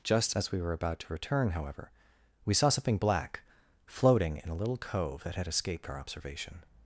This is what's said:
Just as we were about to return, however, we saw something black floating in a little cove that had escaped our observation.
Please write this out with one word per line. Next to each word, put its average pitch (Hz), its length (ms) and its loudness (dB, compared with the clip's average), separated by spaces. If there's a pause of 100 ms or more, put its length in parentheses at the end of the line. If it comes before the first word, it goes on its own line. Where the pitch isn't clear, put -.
Just - 320 2
as - 160 0
we 92 100 0
were 85 120 0
about 82 260 -2
to - 140 -8
return, 127 380 0
however, 76 400 -6 (520)
we 101 120 2
saw 147 140 6
something 123 280 2
black 95 440 0 (440)
floating 101 560 4
in - 80 -8
a 82 60 -4
little 113 220 -2
cove 78 460 -4
that 85 120 -6
had 90 120 -4
escaped - 420 -4
our 69 100 -8
observation. - 640 -12 (220)